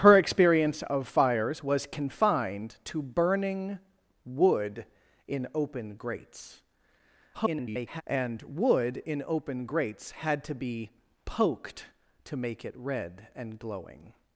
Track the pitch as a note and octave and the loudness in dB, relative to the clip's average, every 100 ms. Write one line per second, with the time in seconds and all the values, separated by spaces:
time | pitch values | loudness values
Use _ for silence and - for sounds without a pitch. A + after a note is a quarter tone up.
0 | G3+ G3+ E3+ - F3+ D#3+ D3+ D3 - C#3 | 12 10 8 4 6 6 4 0 -4 -4
1 | B2+ D#3+ C3 A#2 A2+ D3+ C#3 C#3 - - | 0 2 4 4 0 -2 -2 -2 -2 -6
2 | C#3 - G#3+ D#3 G#2 G2+ A2+ - - D#3+ | -6 2 2 2 -2 -4 -10 -12 -10 -8
3 | C#3 A#2+ E3+ G3 G3 F#3+ F#3+ F#3+ _ _ | -4 0 2 0 -2 -4 -6 -10 _ _
4 | _ _ B2+ C3 F#3 B2 G#2 G#2 - _ | _ _ -12 2 4 4 -2 -6 -14 _
5 | _ _ - C#3 B2+ D#3 D3 C3 G#2+ G#2+ | _ _ -6 -6 -2 -4 -4 -6 -10 -8
6 | A#2+ G#2+ - - - - _ _ _ _ | -8 -8 -10 -20 -20 -20 _ _ _ _
7 | _ _ _ - G#3 D#3 A#2+ G#2+ A#2+ E3 | _ _ _ -4 -2 -2 -4 -6 -6 -10
8 | - C3+ B2 A2+ - C#3+ B3+ D#3 A#2+ C3 | -4 -2 -2 -6 -10 0 2 4 2 -4
9 | - C#3+ C3+ D#3+ - B2+ B2 D#3 A#2+ G#2+ | -6 -6 -4 -4 -4 -8 -4 -2 -4 -6
10 | - - D#3 D3 - C3+ B2+ A#2 G#2+ _ | -16 -8 -4 -4 -4 -8 -6 -6 -10 _
11 | _ _ - - G3+ A#2 - - - _ | _ _ -10 0 0 0 -10 -16 -20 _
12 | _ _ - C3+ B2 A2 A2 B2+ B2+ C3 | _ _ -10 -6 -6 -6 -12 -10 -6 -4
13 | F2+ F#2 G#2 - A2+ A2 A2+ G2 E2 C2+ | -6 -10 -18 -12 -12 -10 -8 -8 -10 -18
14 | F#2+ _ _ | -20 _ _